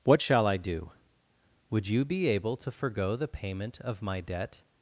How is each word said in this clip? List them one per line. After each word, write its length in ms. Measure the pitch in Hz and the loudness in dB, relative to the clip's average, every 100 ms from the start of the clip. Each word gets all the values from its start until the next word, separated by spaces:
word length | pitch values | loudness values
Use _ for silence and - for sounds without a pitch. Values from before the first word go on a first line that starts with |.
What 200 | - 151 | 6 6
shall 260 | - 123 107 | 6 4 4
I 120 | 95 | 2
do? 340 | 92 82 80 - _ _ _ _ _ _ _ | -2 -4 -6 -18 _ _ _ _ _ _ _
Would 180 | 107 98 | -2 2
you 160 | 110 | 0
be 240 | 139 185 170 | 0 0 2
able 280 | 104 107 131 | 2 0 -4
to 120 | - | -8
forego 460 | - 135 101 95 120 | -6 -6 -2 -2 -2
the 100 | 147 | -6
payment 540 | - 98 95 107 - | -6 -8 -6 -8 -8
of 200 | 120 101 | -10 -6
my 200 | 104 95 | -6 -6
debt? 420 | 87 87 107 - _ _ | -6 -6 -8 -12 _ _